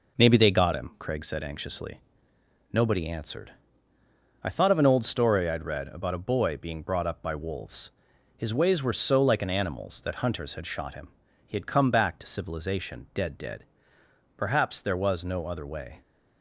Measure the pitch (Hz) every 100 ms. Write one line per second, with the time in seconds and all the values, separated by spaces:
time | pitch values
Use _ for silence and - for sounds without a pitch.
0 | _ - 120 117 107 95 87 76 71 -
1 | - 78 - 78 73 73 73 - 71 -
2 | _ _ _ _ _ _ _ 107 117 95
3 | 80 82 76 - 50 - _ _ _ _
4 | _ _ _ _ - - 190 175 139 131
5 | 113 - 120 101 85 80 80 73 69 87
6 | 90 90 95 127 92 71 82 80 76 90
7 | 85 82 82 78 80 71 53 - - _
8 | _ _ _ _ 117 117 175 180 131 104
9 | - 135 135 110 92 92 95 64 50 -
10 | - - 123 - 73 - 82 - 71 69
11 | 78 _ _ _ _ 104 - 143 131 113
12 | 95 - - - 90 82 90 98 - 64
13 | - - 87 69 60 53 - _ _ _
14 | _ _ _ _ 98 143 131 - 101 92
15 | 98 92 90 92 82 85 71 76 64 -
16 | _ _ _ _